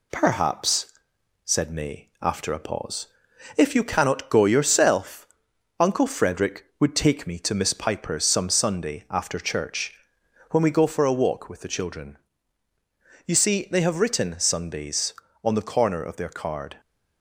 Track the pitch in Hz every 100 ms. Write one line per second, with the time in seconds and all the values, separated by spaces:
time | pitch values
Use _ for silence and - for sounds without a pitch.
0 | _ - 285 101 80 - - - - _
1 | _ _ _ _ - - 78 80 73 -
2 | _ _ 87 - - 78 - - - -
3 | - _ _ _ - - 285 247 226 -
4 | 135 139 - 113 101 123 147 - 156 98
5 | - - _ _ _ _ _ _ 175 -
6 | 269 - 95 92 98 - _ _ 147 -
7 | 151 139 - 87 - 101 95 - - 101
8 | - 78 - 110 90 - 113 92 78 76
9 | _ 92 - 90 - 101 78 - - -
10 | _ _ _ _ _ 160 160 156 156 -
11 | 139 127 113 - - 92 - - 90 82
12 | 71 71 _ _ _ _ _ _ _ _
13 | _ - - 170 208 196 - 185 170 165
14 | 226 - 92 85 - 85 85 78 73 71
15 | - - _ _ 113 107 - - 113 85
16 | - - 85 - 82 76 71 - _ _
17 | _ _